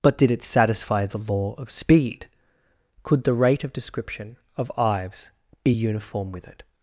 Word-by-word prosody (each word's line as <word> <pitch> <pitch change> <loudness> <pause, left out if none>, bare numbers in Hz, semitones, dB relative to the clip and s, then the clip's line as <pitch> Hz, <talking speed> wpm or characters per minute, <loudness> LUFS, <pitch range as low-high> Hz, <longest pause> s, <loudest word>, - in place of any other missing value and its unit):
But 145 - +5
did 135 -3 +5
it 120 - -2
satisfy 110 -3 +2
the 100 +2 -7
law 100 -1 -3
of 130 -6 -12
speed? 155 -8 +3 0.8
Could 145 -4 +2
the 130 - +3
rate 125 +3 +3
of 145 - -6
description 115 -3 -9 0.2
of 130 -2 -4
ives 100 -5 -2 0.3
be - - +4
uniform 105 -4 -2
with 90 -1 -14
it? - - -21
115 Hz, 165 wpm, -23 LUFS, 105-130 Hz, 0.8 s, But